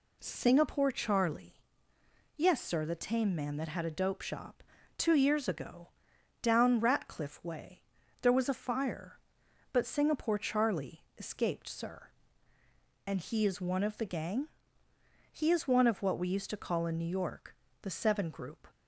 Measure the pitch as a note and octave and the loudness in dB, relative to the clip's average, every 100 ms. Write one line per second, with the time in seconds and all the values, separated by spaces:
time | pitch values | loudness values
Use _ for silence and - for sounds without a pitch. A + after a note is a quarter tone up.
0 | _ _ - - B3 C4 D4+ - C#4 - | _ _ -14 0 4 6 4 2 0 0
1 | - G3 F3 - F3 _ _ _ _ _ | 0 2 2 -2 -12 _ _ _ _ _
2 | _ _ _ - E4+ D#4 - D#3+ D#3 E3 | _ _ _ 0 2 2 0 -2 -2 -4
3 | - A3+ G#3+ E3+ D3 D3 D#3 D#3 E3 D#3 | -2 0 0 0 -2 -4 -4 -4 -4 -2
4 | F#3+ F#3+ - D3+ - - - - _ - | -2 -2 -6 -8 -10 -18 -20 -20 _ -4
5 | - D#4 C4+ D4 - - E3 E3+ E3+ _ | 2 4 4 2 0 -4 -8 -12 -18 _
6 | _ _ _ _ A#3 A3+ B3 A#3+ A#3 C4+ | _ _ _ _ 2 4 4 4 2 0
7 | - - C#3+ - E3+ D#3 - F3+ _ _ | -4 -8 -8 -8 -8 -8 -12 -18 _ _
8 | _ _ B3 B3+ B3+ B3+ - A#3+ C4+ - | _ _ 4 4 2 -2 -4 -2 -2 -6
9 | - - _ _ _ _ _ - - - | -12 -20 _ _ _ _ _ 0 0 0
10 | D4 D4 - G#3 - G#3 A3 F3 C3+ D#3+ | 2 0 -2 -2 -2 0 2 0 -4 -14
11 | _ - - - A3 D3 - - G#3+ - | _ -16 -14 -2 -2 -2 -10 -10 -12 -12
12 | - _ _ _ _ _ _ _ _ _ | -20 _ _ _ _ _ _ _ _ _
13 | - G3 - A3+ G#3 F3+ F3 F#3 G#3 - | -4 -4 -2 0 2 0 -2 0 -2 -2
14 | G#3+ E3 D#3+ A3 D#4 _ _ _ _ _ | -4 -4 -2 -4 -6 _ _ _ _ _
15 | _ _ _ - D#4 E4+ - B3 B3 G#3+ | _ _ _ -2 2 2 4 6 6 4
16 | G3 C3+ F3+ F#3+ - G#3 - E3+ E3+ E3 | -2 0 0 -2 -4 -10 -2 -2 0 -2
17 | E3 F#3 F3 - - - _ _ F#3+ - | -2 -2 -4 -6 -18 -20 _ _ -10 0
18 | A3 G#3 E3+ - C3+ - - _ | 0 0 -2 -6 -12 -12 -20 _